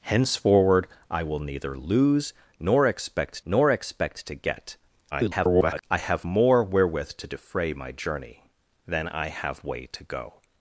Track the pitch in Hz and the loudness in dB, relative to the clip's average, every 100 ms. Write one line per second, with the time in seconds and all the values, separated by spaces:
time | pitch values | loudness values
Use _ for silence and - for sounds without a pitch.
0 | - 107 131 - 107 101 95 92 90 - | 0 0 2 2 6 6 8 4 2 -16
1 | _ 82 80 76 73 69 71 67 76 113 | _ -4 -2 -4 -4 -6 -8 -8 0 2
2 | 139 143 143 - _ _ 90 131 131 - | 4 2 -2 -14 _ _ 0 2 2 0
3 | - - 73 - - 104 147 117 - - | -6 -4 -6 -8 -2 2 2 0 -4 -4
4 | 78 - - 73 78 65 - - _ _ | -6 -4 -14 -8 -6 -6 -12 -20 _ _
5 | _ 71 101 98 90 90 80 - _ 90 | _ -4 -2 0 2 4 2 -2 _ -4
6 | - 87 85 98 123 127 98 95 92 78 | 0 -2 0 2 4 4 4 2 2 0
7 | - - - - - 95 82 71 65 67 | -6 -12 -12 -12 -6 -4 -4 -6 -10 -8
8 | 85 73 62 - _ _ _ _ - 80 | -6 -6 -8 -20 _ _ _ _ -6 -4
9 | 80 78 78 - 73 67 69 62 62 - | -4 -6 -6 -6 -8 -6 -8 -8 -10 -16
10 | - 67 57 - _ _ | -10 -10 -10 -16 _ _